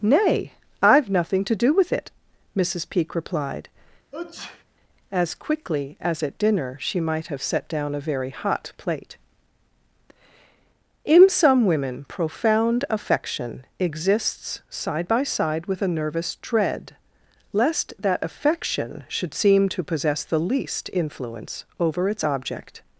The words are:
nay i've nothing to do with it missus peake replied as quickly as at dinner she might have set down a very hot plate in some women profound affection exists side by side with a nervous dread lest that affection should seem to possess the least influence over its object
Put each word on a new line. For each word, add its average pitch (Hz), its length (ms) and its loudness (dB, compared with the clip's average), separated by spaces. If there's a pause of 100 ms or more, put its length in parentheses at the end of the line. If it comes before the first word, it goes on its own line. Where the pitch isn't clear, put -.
nay 247 540 2 (260)
i've 226 300 6
nothing 190 340 0
to 226 100 0
do 240 200 2
with 370 180 2
it - 160 -4 (460)
missus 180 300 -2
peake - 280 -2
replied 151 560 -4 (1400)
as 180 240 -2
quickly 147 680 -4
as 170 220 -2
at 143 160 -6
dinner 151 420 0
she - 200 -4
might 160 280 -2
have 143 140 -6
set - 260 -4
down 147 280 -2
a 143 40 -2
very 135 300 -2
hot - 480 -4
plate - 400 -6 (1900)
in 349 260 10
some 262 360 4
women 139 380 0
profound 226 880 0
affection 127 760 -4 (140)
exists 180 800 -2 (100)
side 165 380 -6
by 240 160 2
side 165 420 -2
with 190 160 -4
a 190 60 0
nervous 160 480 -2
dread 175 600 -2 (580)
lest 247 440 0
that 190 240 -2
affection - 840 -4
should - 240 -6
seem 196 380 4
to 170 140 -4
possess 151 400 -2
the 156 160 0
least 208 520 -2
influence 123 720 -6 (160)
over 175 300 0
its 214 120 -4
object 139 600 -4 (180)